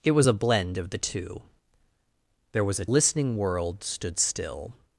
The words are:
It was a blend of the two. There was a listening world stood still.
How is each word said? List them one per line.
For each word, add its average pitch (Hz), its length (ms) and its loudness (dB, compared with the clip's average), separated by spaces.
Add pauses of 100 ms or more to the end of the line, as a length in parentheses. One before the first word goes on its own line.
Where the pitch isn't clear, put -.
It 156 80 4
was 147 160 6
a 123 80 6
blend 101 440 0
of 92 140 -6
the - 60 -6
two. - 440 -6 (1120)
There 107 100 0
was 98 160 -2
a 92 60 -6
listening 135 520 2
world 90 480 -2
stood - 340 -6
still. 76 540 -4 (260)